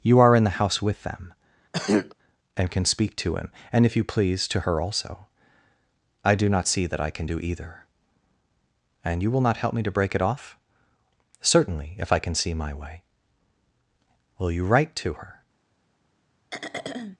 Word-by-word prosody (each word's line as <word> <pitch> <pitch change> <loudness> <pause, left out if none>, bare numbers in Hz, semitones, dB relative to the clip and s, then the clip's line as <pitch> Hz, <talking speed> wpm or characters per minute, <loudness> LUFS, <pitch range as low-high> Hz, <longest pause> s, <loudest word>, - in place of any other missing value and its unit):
You 120 +3 +7
are 120 -1 +10
in 115 - +6
the 105 - +3
house 100 +1 0
with 105 0 -2
them, 90 -2 -10 1.2
and 90 -2 -1
can 95 -2 -1
speak 105 +2 +2
to - - -2
him, - - -8 0.2
and 120 0 +6
if 115 0 +1
you 115 - +4
please 95 -4 0
to - - -1
her - - -1
also. - - -5 1.0
I 100 +1 +6
do 105 0 +2
not 95 -3 +1
see 95 -2 +2
that 85 - -5
I 75 +1 -2
can 80 0 -7
do 80 +1 -4
either." 85 +1 -9 1.2
"And 85 +1 -3
you 105 +3 0
will 135 +1 +2
not 115 -2 +3
help 115 - -2
me 115 - -1
to 105 - -2
break 100 0 0
it - - +1
off?" - - -3 0.8
"Certainly, 85 - +3
if - - -7
I - - +5
can 85 - -6
see 85 +1 0
my 75 -2 -6
way." 75 +4 -14 1.4
"Will 90 -2 -2
you 90 +2 -2
write 145 +10 +3
to - - -4
her?" - - -19
95 Hz, 175 wpm, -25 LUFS, 85-115 Hz, 1.4 s, are